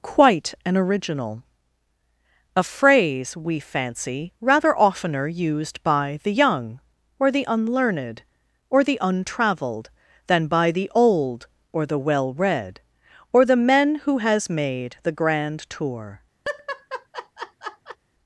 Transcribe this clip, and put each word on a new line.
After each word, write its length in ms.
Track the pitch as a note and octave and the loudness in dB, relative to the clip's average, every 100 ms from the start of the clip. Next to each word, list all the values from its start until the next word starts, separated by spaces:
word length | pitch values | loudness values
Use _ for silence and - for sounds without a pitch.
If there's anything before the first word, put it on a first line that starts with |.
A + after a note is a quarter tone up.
"Quite 520 | - - C4+ E3+ - - | -2 6 6 6 -6 -8
an 120 | - F#3 | -4 -2
original:" 640 | F#3 G3 - C#3+ A2+ A2 _ _ _ _ _ _ _ _ _ _ _ | -2 -4 -4 -8 -8 -12 _ _ _ _ _ _ _ _ _ _ _
A 80 | F#3 | -4
phrase, 760 | F3+ - C#4 C4+ E3+ C3 B2+ F3 | -4 2 4 6 2 -4 -8 -8
we 220 | D#3+ D#3+ | -6 -6
fancy, 760 | - C#3+ B2+ A#2 - C3 E3 _ | -4 -6 -6 -8 -8 -8 -10 _
rather 340 | A#3 D4 G#3+ | 0 2 2
oftener 520 | - G3+ - F3 C#3 C#3+ | 4 2 2 -6 -4 -6
used 560 | E3+ E3 D3+ D#3 - | -2 -2 -2 -6 -4
by 360 | E3 D3 C#3+ D3 | 0 0 0 -6
the 100 | G3+ | -4
young, 480 | G#3 C#4 D#3 A2+ A#2+ _ _ _ _ | 2 2 2 -6 -14 _ _ _ _
or 140 | C4+ | 0
the 100 | C4+ - | 0 -2
unlearned, 720 | A3+ A3 B3+ B3 E3 B2 A2+ _ _ _ _ _ | -2 0 0 0 -2 -6 -12 _ _ _ _ _
or 160 | C4 | 2
the 140 | C#4+ B3 | 2 0
untraveled, 880 | F#3 F#3 F#3 - A3 F3 B2+ A2 A2+ _ _ _ - | 0 -2 -4 -2 -2 0 -4 -8 -12 _ _ _ 0
than 200 | F3 D#3 | 0 2
by 240 | E3 E3+ | 2 2
the 180 | E3+ G3 | 0 -2
old, 540 | A#3 A#3+ F3+ C3 A#2+ - _ _ | 4 4 4 0 -6 -14 _ _
or 120 | D#3+ | -6
the 140 | D3 D3+ | -2 -2
well 340 | C#3 C#3+ C3 | 0 0 0
read, 460 | C3+ G3 D3 F#2+ - _ _ _ - _ | -2 -2 -2 -6 -14 _ _ _ -20 _
or 120 | A#3+ | 4
the 120 | B3+ B3+ | 6 4
men 400 | A#3+ C4+ C#4+ D4+ | 6 4 4 0
who 220 | D4 C#4 | -2 0
has 300 | A3 G#3+ - | 0 0 0
made 460 | D#3+ C#3+ B2+ B2 - | -4 -2 -4 -8 -6
the 100 | E3+ | -6
grand 560 | D3+ D#3+ D#3 D3+ D3+ - | -2 0 0 -2 -8 -12
tour. 520 | - D3 A#2 G#2+ G2+ _ _ - D5 - C5+ _ B4+ _ - - - A#4 _ G#4+ - - - _ _ | -8 -6 -6 -12 -18 _ _ -10 -8 -12 -14 _ -16 _ -18 -18 -18 -18 _ -18 -18 -20 -20 _ _